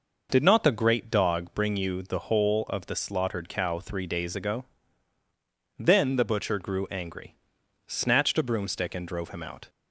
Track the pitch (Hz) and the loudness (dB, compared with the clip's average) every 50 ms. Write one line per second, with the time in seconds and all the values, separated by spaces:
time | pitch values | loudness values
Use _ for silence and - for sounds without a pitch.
0 | _ _ _ _ _ - - 131 139 175 214 220 - 156 117 104 113 113 117 117 | _ _ _ _ _ 2 2 4 6 6 4 6 4 2 2 4 2 2 2 2
1 | - 113 - 104 95 87 85 87 87 87 _ - 104 107 104 98 95 95 90 92 | 0 0 2 4 4 4 2 0 -4 -6 _ -2 -2 0 0 0 -2 -2 -2 -4
2 | 92 - 95 90 - - 113 107 104 104 104 110 110 - - 98 - - 95 - | -4 -4 -4 -6 -2 0 2 4 4 4 2 0 0 -2 -6 -6 -4 -6 -6 -6
3 | - - 101 92 92 95 - 90 85 - - - 92 87 85 85 - - - 95 | -6 -4 -2 0 0 0 -2 -4 -8 -6 -4 -2 -2 -2 -2 -4 -6 -6 -6 -6
4 | 92 85 87 87 87 85 90 101 90 104 107 123 127 _ _ _ _ _ _ _ | -4 -2 -2 -2 -2 -4 -6 -4 -4 -4 -4 -4 -8 _ _ _ _ _ _ _
5 | _ _ _ _ _ _ _ _ _ _ _ _ _ _ _ - 117 135 190 208 | _ _ _ _ _ _ _ _ _ _ _ _ _ _ _ 0 4 6 6 6
6 | 151 131 135 123 117 104 110 104 - - 107 98 - - 95 95 98 - 101 92 | 4 2 2 2 2 2 0 -2 0 -2 -2 -2 -2 -2 -2 -2 -2 -2 -4 -6
7 | 87 85 - - - - _ _ _ _ _ _ _ _ _ _ _ - - - | -6 -6 -8 -12 -14 -14 _ _ _ _ _ _ _ _ _ _ _ -10 -8 -4
8 | - 120 117 131 151 - - - 143 120 117 107 98 95 - - 90 87 - 90 | 0 2 2 2 2 2 0 0 0 0 0 -2 -2 -4 -4 -4 -4 -4 -4 -6
9 | 87 85 90 85 85 - - 87 82 73 - - - - _ _ _ _ | -6 -4 -4 -4 -4 -6 -8 -10 -10 -10 -12 -14 -18 -20 _ _ _ _